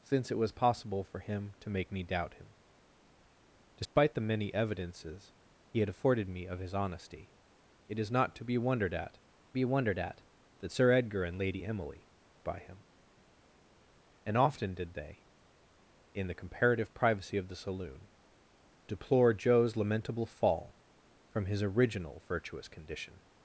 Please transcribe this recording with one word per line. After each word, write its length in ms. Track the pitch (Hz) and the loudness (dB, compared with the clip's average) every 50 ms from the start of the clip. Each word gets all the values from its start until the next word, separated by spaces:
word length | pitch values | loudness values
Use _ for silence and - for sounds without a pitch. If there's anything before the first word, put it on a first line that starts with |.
Since 300 | _ - 139 135 123 - | _ 2 0 0 2 0
it 60 | 123 | 0
was 140 | 110 113 101 | 0 0 0
possible 520 | - - 127 123 117 - - 107 98 98 92 | 0 2 2 2 2 2 -4 -4 -4 -4 -4
for 160 | - - 104 | -6 -10 -12
him 340 | - - 104 101 101 101 101 - | -6 -6 -6 -4 -6 -8 -12 -12
to 100 | - 107 | -8 -4
make 220 | 101 95 90 - | -2 -2 -2 -2
me 100 | 98 95 | -6 -6
doubt 340 | 90 85 92 87 85 - - | -4 -2 -2 -2 -2 -4 -8
him, 200 | - - - - _ _ _ _ _ _ _ _ _ _ _ _ _ _ _ _ _ _ - _ _ _ _ - | -18 -20 -20 -20 _ _ _ _ _ _ _ _ _ _ _ _ _ _ _ _ _ _ -20 _ _ _ _ -12
despite 400 | - - - _ 147 147 151 - | -12 -12 0 _ 4 4 4 2
the 120 | 127 110 | -2 0
many 240 | 107 110 107 104 98 | 0 0 0 -2 -2
evidences 800 | - 101 113 107 107 92 90 87 87 - - 82 78 101 - - - _ _ - - _ _ | 0 -2 0 0 -2 -4 -6 -8 -10 -12 -12 -12 -12 -12 -16 -20 -20 _ _ -20 -20 _ _
he 120 | _ - 113 | _ 0 0
had 100 | 104 98 | 0 0
afforded 380 | 92 - - 131 127 113 101 | -2 0 2 2 2 2 0
me 200 | 92 90 90 87 | -4 -6 -8 -6
of 100 | 90 90 | -8 -8
his 160 | 90 95 90 95 | -8 -6 -4 -2
honesty, 640 | 98 98 95 85 - - - - - - - - _ _ _ _ _ _ _ _ _ _ | -2 -2 -2 -4 -8 -12 -16 -16 -16 -16 -20 -20 _ _ _ _ _ _ _ _ _ _
it 120 | - 107 110 | -8 -4 -4
is 100 | 110 101 | -2 0
not 260 | 120 127 127 - - | 2 0 0 0 -2
to 80 | - 117 | -10 -6
be 120 | 117 123 | -2 -2
wondered 380 | 120 117 127 131 117 101 87 85 | 0 2 0 2 2 0 0 -2
at 240 | 82 82 - - - - - _ _ _ - | -4 -6 -8 -12 -20 -20 -20 _ _ _ -6
be 120 | - 127 127 | -2 -2 0
wondered 360 | 120 135 139 127 107 92 92 | 2 2 2 2 2 0 0
at 220 | 87 - - - - - _ _ _ _ _ - | -2 -6 -8 -12 -20 -20 _ _ _ _ _ -10
that 100 | - - | -10 -6
Sir 220 | - - 127 123 | 2 4 6 6
Edgar 320 | 123 127 120 110 101 98 90 | 6 6 4 2 -2 -2 -2
and 140 | 87 87 92 | -2 -2 -2
Lady 260 | 98 95 92 95 90 | -2 -2 -2 -2 -4
Emily 440 | 101 113 101 82 71 - - - _ _ _ _ _ _ _ _ | -4 -4 -4 -4 -6 -10 -12 -20 _ _ _ _ _ _ _ _
by 160 | - 87 - | -6 -6 -6
him; 240 | - - 95 98 - _ _ _ _ _ _ - _ _ _ _ _ _ _ _ _ _ - _ - _ _ - _ _ - _ _ | -12 -16 -18 -20 -20 _ _ _ _ _ _ -20 _ _ _ _ _ _ _ _ _ _ -20 _ -20 _ _ -20 _ _ -20 _ _
and 120 | 104 104 | 0 2
often 380 | 120 135 143 139 - 110 95 90 | 4 4 4 2 -2 -6 -6 -4
did 200 | 92 87 85 87 | -6 -8 -8 -8
they, 320 | - 76 73 95 - _ - _ _ _ _ _ _ _ _ _ _ - _ _ _ _ _ _ | -10 -10 -10 -16 -20 _ -20 _ _ _ _ _ _ _ _ _ _ -20 _ _ _ _ _ _
in 140 | 101 95 90 | -6 -4 -4
the 60 | 85 | -6
comparative 600 | - - 90 - - 123 123 120 110 107 - _ | -8 -10 -14 -2 2 4 4 4 2 0 -6 _
privacy 420 | - - 117 110 98 98 - - | 2 4 4 4 2 -2 -2 -2
of 120 | 101 92 92 | -2 -2 -2
the 80 | 92 | -12
saloon, 520 | - - 98 92 95 92 73 65 78 - - _ _ _ _ _ _ _ _ _ _ _ - - _ _ | -8 -6 -6 -6 -6 -6 -10 -12 -16 -20 -20 _ _ _ _ _ _ _ _ _ _ _ -20 -20 _ _
deplore 460 | - 107 - - - 139 127 123 117 | -8 -8 -8 0 2 6 8 8 6
Joe's 420 | 110 98 - 123 120 120 120 117 107 | 6 4 4 6 6 6 6 4 2
lamentable 520 | 110 104 104 107 110 110 - 117 117 113 | 0 2 2 2 0 -2 -4 -4 -4 -4
fall 520 | - - - - 101 82 82 - - - - _ _ _ _ _ - - _ _ _ | -6 -2 2 4 4 4 2 -2 -12 -18 -20 _ _ _ _ _ -20 -20 _ _ _
from 180 | - 110 98 | -4 -4 -2
his 180 | 92 104 101 104 | 0 0 0 0
original 560 | 101 95 117 127 120 104 101 85 73 64 - | 0 4 4 4 4 2 -6 -6 -8 -12 -14
virtuous 480 | - _ 90 82 - - - 69 - - | -6 _ -4 -4 -4 -6 -12 -12 -12 -14
condition. 540 | - - 78 78 78 - - - - 90 - - _ _ | -16 -16 -10 -10 -10 -10 -10 -14 -16 -20 -20 -20 _ _